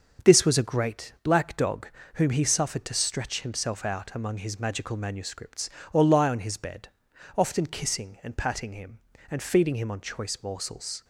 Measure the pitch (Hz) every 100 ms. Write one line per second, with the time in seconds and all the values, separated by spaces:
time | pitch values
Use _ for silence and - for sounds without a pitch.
0 | _ - - 180 160 135 120 123 117 107
1 | - _ 151 165 - - 101 104 - -
2 | - - 156 127 143 - 147 131 - 120
3 | - - 117 - 123 - 123 104 107 95
4 | - 120 107 107 107 101 113 107 - 107
5 | 104 98 90 - - - - - - 156
6 | 156 151 147 120 104 101 87 90 - _
7 | _ _ - - - - 151 - 147 -
8 | 98 101 - - 127 117 110 98 95 110
9 | _ _ - 143 - 180 156 123 113 101
10 | - - 104 - 98 95 - - - -